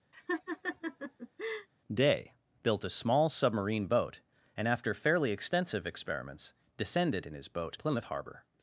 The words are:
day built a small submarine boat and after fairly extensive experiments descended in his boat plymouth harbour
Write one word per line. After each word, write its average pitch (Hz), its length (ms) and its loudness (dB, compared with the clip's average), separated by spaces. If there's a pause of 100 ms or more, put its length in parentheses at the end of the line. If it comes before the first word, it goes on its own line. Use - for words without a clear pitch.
(1900)
day 110 420 2 (300)
built 107 220 0
a 92 40 -2
small 139 400 4
submarine 107 580 2
boat 101 340 2 (340)
and 107 120 0
after 117 260 0
fairly 151 380 2
extensive 110 540 0
experiments 69 680 -6 (240)
descended 113 500 0
in 78 80 -10
his 69 140 -10
boat 82 280 -6
plymouth 143 300 -2
harbour - 400 -8 (180)